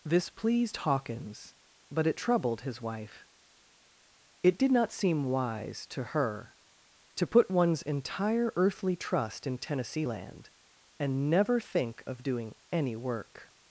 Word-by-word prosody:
This 170 +3 +2
pleased 235 0 +1
Hawkins, 125 -7 -3 0.4
but 160 0 0
it 160 - +3
troubled 125 - +1
his 125 -2 -7
wife. 110 -2 -8 1.2
It 180 0 +6
did 270 +3 +4
not 235 -4 +4
seem 165 -8 +1
wise, 125 -4 -2
to 130 - -6
her, 115 -9 -2 0.6
to - - +1
put 235 -4 +6
one's 170 -4 +4
entire 200 - 0
earthly 185 0 +2
trust 110 -6 -3
in 130 -2 -3
Tennessee 145 +3 -3
Land 110 -9 -7 0.5
and 140 +1 0
never 205 +8 +5
think 120 - -3
of 125 -1 -8
doing 120 -5 -3 0.2
any 145 -9 0
work. 115 -2 -7
140 Hz, 135 wpm, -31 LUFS, 120-185 Hz, 1.2 s, It